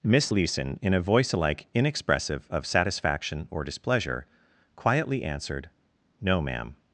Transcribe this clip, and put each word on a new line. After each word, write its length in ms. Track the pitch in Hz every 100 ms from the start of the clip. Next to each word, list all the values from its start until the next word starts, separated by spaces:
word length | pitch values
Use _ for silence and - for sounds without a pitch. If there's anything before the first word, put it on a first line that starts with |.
Miss 280 | 104 120 -
Leeson, 500 | 104 82 - 67 -
in 120 | 98
a 80 | 92
voice 320 | 87 113 135
alike 320 | 98 78 73 -
inexpressive 720 | 117 143 147 - 69 - 71 -
of 160 | 78 -
satisfaction 800 | 92 90 - 82 73 - 76 80
or 140 | 82 69
displeasure, 600 | - - 123 73 64 - _ _ _ _ -
quietly 480 | 117 139 160 135
answered, 460 | 80 73 - 69 69 _ _ _ _ _
"No, 180 | 95 92
ma'am." 360 | 69 62 58 71 _